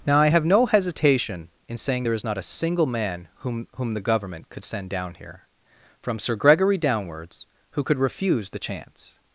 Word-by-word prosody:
Now, 145 0 +4
I 150 0 +6
have 165 0 +3
no 205 +8 +5
hesitation 145 - +1 0.2
in 120 - -7
saying 125 0 0
there 115 -1 0
is 110 - -2
not 105 -3 -3
a 95 - +1
single 165 0 +2
man 100 - -4
whom 115 -3 -6
whom 120 -4 -4
the 105 -1 -7
Government 95 -7 -2
could - - -8
send 95 -2 -2
down 90 -2 -5
here, - - -18 0.5
from 120 -3 -4
Sir 115 +2 +3
Gregory 160 - +5
downwards, 95 - -4 0.2
who 145 - -3
could 150 +1 0
refuse 135 - -1
the - - -9
chance.' - - -10
120 Hz, 195 wpm, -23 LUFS, 100-150 Hz, 0.5 s, I